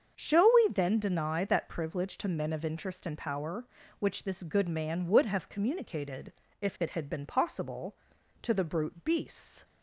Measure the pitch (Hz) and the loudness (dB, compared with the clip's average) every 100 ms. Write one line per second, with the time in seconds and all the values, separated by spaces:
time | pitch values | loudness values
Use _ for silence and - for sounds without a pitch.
0 | _ - - 311 415 480 440 202 180 220 | _ -10 4 8 8 8 6 2 2 2
1 | 202 175 156 160 202 180 - - 160 175 | 0 0 0 -2 2 0 0 -6 -4 -2
2 | 185 - 196 160 151 156 156 160 - - | -4 -4 -4 -2 -2 -2 -2 -4 -6 -6
3 | 165 151 - 143 151 196 247 - - - | -8 -6 -6 -4 -4 -6 -10 -20 -20 -2
4 | 202 - - 185 170 202 175 160 156 170 | 0 0 -6 -6 0 0 2 -2 -2 -2
5 | 175 214 240 185 - - 208 359 220 156 | 6 6 6 -2 -4 -4 -2 -4 -6 -6
6 | 143 131 135 _ _ _ 202 - 175 175 | -6 -8 -12 _ _ _ -4 -2 -4 -4
7 | 143 147 143 - 320 - 127 123 165 - | -4 -6 -2 0 0 -2 -6 -6 -10 -12
8 | _ _ _ _ - 190 170 165 151 170 | _ _ _ _ 0 0 2 0 -2 -4
9 | - 330 127 - - - - _ | -2 -2 -2 -12 -14 -16 -18 _